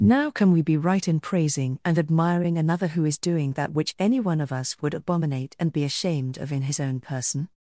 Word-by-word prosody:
Now 285 Hz, +6 st, +5 dB
can 205 Hz, -8 st, +5 dB
we 165 Hz, -2 st, +5 dB
be 155 Hz, +1 st, +2 dB
right 185 Hz, +5 st, +1 dB
in 165 Hz, -3 st, +2 dB
praising 145 Hz, -7 st, -1 dB
and 170 Hz, -1 st, +3 dB
admiring 170 Hz, +1 st, +2 dB
another 170 Hz, +4 st, +1 dB
who 165 Hz, -1 st, -1 dB
is 150 Hz, 0 st, 0 dB
doing 160 Hz, -6 st, 0 dB
that 145 Hz, +3 st, -4 dB
which 155 Hz, +2 st, -1 dB
any 220 Hz, +7 st, +3 dB
one 175 Hz, -9 st, 0 dB
of 145 Hz, -1 st, -5 dB
us 130 Hz, 0 st, -4 dB
would 150 Hz, -1 st, -2 dB
abominate 150 Hz, -6 st, -3 dB
and 170 Hz, -2 st, 0 dB
be 150 Hz, 0 st, -1 dB
ashamed 140 Hz, -2 st, -2 dB
of 135 Hz, -, -8 dB
in 135 Hz, -1 st, -2 dB
his 145 Hz, +1 st, -2 dB
own 130 Hz, -3 st, -3 dB
person? 135 Hz, +5 st, -3 dB
155 Hz, 225 wpm, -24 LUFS, 140-175 Hz, -, Now